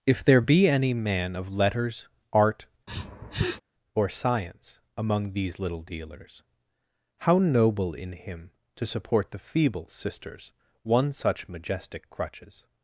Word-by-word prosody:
If 130 Hz, -, +3 dB
there 130 Hz, -3 st, +8 dB
be 150 Hz, +11 st, +6 dB
any 135 Hz, -4 st, +3 dB
man 95 Hz, -5 st, -2 dB
of 95 Hz, +1 st, -8 dB
letters, 110 Hz, +4 st, 0 dB, 0.2 s
art, 105 Hz, 0 st, +4 dB, 1.3 s
or 105 Hz, -2 st, +2 dB
science 115 Hz, -3 st, -4 dB, 0.2 s
among 105 Hz, -2 st, -2 dB
these 95 Hz, -2 st, -4 dB
little 85 Hz, -3 st, -5 dB
dealers, 80 Hz, -3 st, -13 dB, 0.8 s
how 170 Hz, +2 st, +5 dB
noble 110 Hz, -, +3 dB
in 90 Hz, +2 st, -10 dB
him 90 Hz, -1 st, -13 dB, 0.2 s
to -, -, -5 dB
support -, -, -1 dB
the -, -, -11 dB
feeble 150 Hz, -7 st, -1 dB
sisters -, -, -10 dB, 0.3 s
one 120 Hz, +6 st, +2 dB
such 140 Hz, -, -2 dB
majestic 85 Hz, -3 st, -8 dB
crutches! -, -, -10 dB
105 Hz, 125 wpm, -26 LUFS, 90-125 Hz, 1.3 s, there